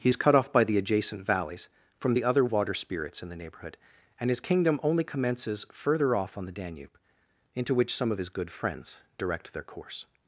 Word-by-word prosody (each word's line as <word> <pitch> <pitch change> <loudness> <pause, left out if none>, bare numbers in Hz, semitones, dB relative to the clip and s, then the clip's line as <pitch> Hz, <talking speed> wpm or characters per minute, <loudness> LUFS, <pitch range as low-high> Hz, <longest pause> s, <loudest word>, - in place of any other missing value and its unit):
He 125 - +4
is 125 - +7
cut 145 - +5
off 135 0 +5
by 120 -3 +7
the 110 -2 +1
adjacent 105 0 0
valleys 90 -2 -1 0.3
from 125 -2 +1
the 125 +1 +2
other 125 +3 +4
water 105 -4 0
spirits - - -5
in 90 - -10
the 85 - -11
neighborhood, 85 -1 -13 0.4
and 120 - -1
his 125 -1 +2
kingdom 170 -2 +3
only 160 +2 +2
commences 125 -7 -2
further 145 -4 +1
off 95 -3 -3
on 100 - -7
the 90 - -10
Danube, 85 -7 -11 0.6
into 125 +2 -1
which 125 -1 +3
some 120 -4 0
of 105 - -4
his 90 -2 -5
good 90 -2 -6
friends - - -6 0.2
direct - - -5
their - - -7
course. - - -12
120 Hz, 210 wpm, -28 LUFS, 95-130 Hz, 0.6 s, is